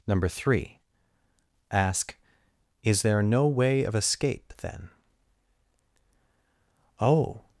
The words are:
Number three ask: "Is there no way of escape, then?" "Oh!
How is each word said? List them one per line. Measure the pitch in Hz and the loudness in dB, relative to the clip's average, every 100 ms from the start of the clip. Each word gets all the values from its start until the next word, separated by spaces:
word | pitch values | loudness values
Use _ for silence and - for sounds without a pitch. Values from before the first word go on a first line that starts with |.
| - | 0
Number | 98 90 | 0 0
three | - - 110 - - _ _ _ _ _ _ _ _ _ | -2 -2 -2 -2 -18 _ _ _ _ _ _ _ _ _
ask: | 101 95 95 - - _ _ _ _ _ _ | 0 0 -2 -6 -12 _ _ _ _ _ _
"Is | 110 101 | 0 2
there | 110 104 | 2 2
no | 104 120 147 | 2 2 2
way | 131 131 135 | 2 0 0
of | 110 | 0
escape, | 107 - - 143 - _ - | -2 -2 -2 -2 -4 _ -14
then?" | - - 92 _ _ _ _ _ _ _ _ _ _ _ _ _ _ _ _ _ _ _ _ - | -12 -12 -18 _ _ _ _ _ _ _ _ _ _ _ _ _ _ _ _ _ _ _ _ -2
"Oh! | 117 156 127 - _ _ | 2 2 0 -8 _ _